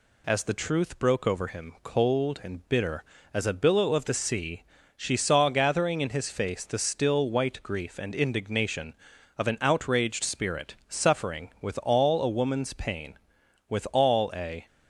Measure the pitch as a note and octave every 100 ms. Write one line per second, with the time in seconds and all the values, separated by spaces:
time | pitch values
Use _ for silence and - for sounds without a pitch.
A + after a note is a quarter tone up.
0 | _ _ - G#2+ - G#2 - D#3+ F3 -
1 | B2+ B2+ A2+ F#2 F2 F2 E2 - - -
2 | A#2+ C3+ C#3 C#3 F#2 F2+ _ B2+ F#2 D#2
3 | - - - G#2 G#2+ F#2 D3+ G3 F#3 D3+
4 | - - - G#2+ D#2+ E2+ _ _ _ -
5 | - B2+ - D3 D3 C3 C#3 D3 F3 E3
6 | C3+ C3+ - - F#2+ F2+ - A2 - -
7 | C#3+ C#3+ C3+ A#2 C3 - - G2+ F2 -
8 | G2 G2+ C#3 A2+ G2 A2 A2 - D#2+ -
9 | - - - - A2 A2+ C3+ E3 - B2
10 | A#2 - - - G2+ D#2 C#2 - _ -
11 | E3+ D3+ G2 D#2 F2+ - G2+ - - A#2+
12 | C#3 D#3+ B2+ A2 B2+ C3+ C3 - - E2+
13 | D2+ - _ _ _ _ _ G#2+ - C3
14 | C3+ A2+ G#2 F2+ E2+ E2 - _